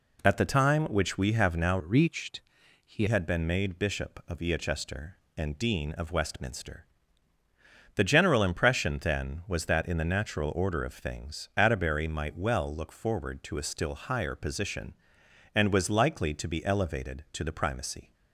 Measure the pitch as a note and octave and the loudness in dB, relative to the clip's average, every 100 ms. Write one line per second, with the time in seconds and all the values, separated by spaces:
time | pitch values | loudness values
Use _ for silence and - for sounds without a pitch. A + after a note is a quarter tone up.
0 | _ _ G2 - G2 C#3 C3+ D3+ D#3 G2+ | _ _ 2 4 2 4 4 4 2 0
1 | F#2 - G2 A2+ F#2+ E2+ E2+ F#2 E2 B2 | 0 2 2 4 2 4 2 2 4 4
2 | E3 - - - _ _ _ _ _ - | 4 0 -12 -14 _ _ _ _ _ -2
3 | G#2 G#2+ E2+ E2+ E2 F#2 G2 F2 G2+ - | 2 2 2 0 2 0 -2 -2 -2 -2
4 | - - - E2+ E2+ D#2+ - C#2+ - C2+ | -8 -10 -12 -4 0 0 0 -4 -6 -10
5 | D2+ - _ - D2+ D2 A#2 F#2+ D2 E2+ | -12 -16 _ -6 -4 -2 -2 -2 -4 -6
6 | E2+ E2 D2+ - B1+ - - - _ _ | -2 -2 -2 -6 -10 -10 -14 -16 _ _
7 | _ _ _ _ _ _ _ - - - | _ _ _ _ _ _ _ -20 -8 0
8 | G2 D3 F#3+ B2 G2 F2+ A#2+ B2+ E2+ D2 | 6 6 6 4 4 4 4 4 -2 -2
9 | E2 C#2 C2+ D#2 F2 E2+ - D#2+ E2 E2 | -2 -2 -4 -8 -4 -4 2 0 2 0
10 | D#2+ F#2+ G#2+ - D2 - F#2+ E2 B1+ - | 2 0 -2 -4 -2 0 -2 -2 -6 -8
11 | - A#1+ C2 - - - G#2+ A2 E2 D2+ | -10 -8 -12 -14 -6 4 4 4 2 0
12 | D#2+ D#2 D2+ D2+ G#2 A2 C#2+ D2+ D#2 - | -2 -4 -6 -4 -2 0 -2 -6 -10 -6
13 | A2+ G#2+ C#2 C2 - D2 D2 - D#2+ D2 | -4 -4 -6 -10 -8 -6 -6 -6 -6 -6
14 | - B2+ D#2 - D2+ C#2+ G2 - - - | -6 -4 -4 -4 -6 -6 -6 -6 -12 -16
15 | _ _ _ - - G#2+ G#2 G2 F2 G#2+ | _ _ _ -20 -2 2 4 4 4 4
16 | C#3 - D#2+ D2+ E2+ E2 - G2+ F2 C#2 | 2 2 -2 -2 -4 -2 0 0 0 -4
17 | C2 C2+ - - D#2 - D#2 B1+ - - | -8 -12 -14 -6 -6 -2 -4 -4 -10 -12
18 | - _ _ | -18 _ _